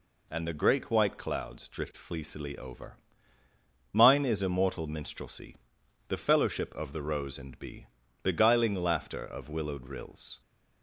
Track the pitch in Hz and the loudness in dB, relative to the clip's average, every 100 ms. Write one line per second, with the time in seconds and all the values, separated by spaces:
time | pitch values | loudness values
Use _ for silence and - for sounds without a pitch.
0 | _ _ _ 80 82 78 98 135 - 110 | _ _ _ -4 -2 2 2 2 2 4
1 | 104 - 80 71 60 60 - - 73 - | 4 0 -4 -2 -4 -10 -12 -6 -6 -8
2 | - 85 76 78 73 60 64 62 57 - | -8 -6 -6 -6 -6 -6 -10 -10 -14 -14
3 | _ _ _ _ _ _ _ _ _ 107 | _ _ _ _ _ _ _ _ _ 6
4 | 123 143 139 101 95 90 95 85 78 78 | 8 8 2 2 2 4 2 0 -4 -4
5 | 73 - 69 - 53 - _ _ _ _ | -6 -8 -8 -8 -12 -16 _ _ _ _
6 | _ 95 - 156 117 - 82 - 73 78 | _ -4 2 2 2 0 -4 -4 -6 -4
7 | 73 73 69 65 67 64 67 55 - _ | -2 -2 -2 -6 -8 -10 -10 -12 -16 _
8 | _ _ 95 85 110 120 117 98 87 80 | _ _ -2 4 6 6 4 2 2 2
9 | - 65 57 60 65 78 76 71 64 65 | -2 -8 -6 -8 -4 -2 -2 -4 -6 -8
10 | 50 - - - _ _ _ _ | -8 -12 -12 -12 _ _ _ _